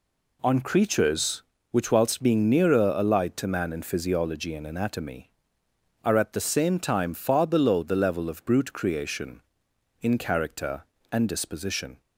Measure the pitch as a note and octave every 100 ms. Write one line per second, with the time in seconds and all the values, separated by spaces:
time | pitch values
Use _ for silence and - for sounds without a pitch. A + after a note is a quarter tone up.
0 | _ _ _ _ B2 C3 C3 F3+ G#3 -
1 | D#2 D#2 - - _ _ _ A#2+ - A2+
2 | A2+ - B2+ A2 G#2+ C#3+ F3+ B2+ G2+ F2
3 | G#2 G#2 F2 - G2 F#2 E2+ E2 - F2+
4 | F2 F2 E2 D#2 E2+ D#2 D2+ E2+ G#2 -
5 | D2+ C2 - _ _ _ _ _ _ _
6 | A#2 A2 G#2 G#2 - D3 E3 F3+ - G#2
7 | F2 E2+ - C3+ E3 E3 C3 F#2 D#2+ F#2+
8 | F#2+ E2+ E2 E2 - B2+ C3+ - G2 D#2
9 | C#2+ - C2+ B1 _ _ _ _ _ _
10 | A#2 A#2+ - E2+ D#2 - D2 C#2+ _ _
11 | _ A#2 A2+ E2+ - D#2+ F#2+ - B1+ B1+
12 | _